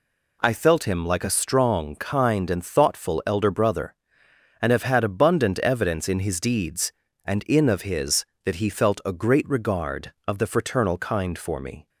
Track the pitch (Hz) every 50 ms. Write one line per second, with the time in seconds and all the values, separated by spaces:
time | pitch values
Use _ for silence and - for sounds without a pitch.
0 | _ _ _ _ _ _ _ _ - 117 113 - - 156 170 160 - 113 92 87
1 | 82 85 90 90 - 98 - - - - 131 131 127 120 110 85 78 73 76 _
2 | - - - 139 127 120 110 98 92 85 87 90 - - - 147 147 - - -
3 | - - 80 78 - - 104 104 104 104 87 107 110 113 92 82 67 - _ _
4 | _ _ _ _ _ _ _ _ _ _ _ _ - 113 120 113 - 120 131 120
5 | 113 104 92 95 139 165 180 165 123 98 92 - - - 131 117 104 87 82 80
6 | - - 95 95 95 104 92 85 - 123 123 110 90 76 80 - - - _ _
7 | _ _ _ _ _ - 101 104 - - 135 151 156 127 101 87 - 98 90 76
8 | 69 71 71 - - _ _ _ _ 95 90 85 107 104 - - 117 104 101 -
9 | - 98 92 82 110 110 131 151 - - 143 123 104 107 98 87 80 71 69 69
10 | - - _ _ _ - 104 101 113 - - 117 - - - 131 113 92 85 87
11 | - - 117 104 92 90 82 - - - 80 65 67 67 - 76 - _ _ _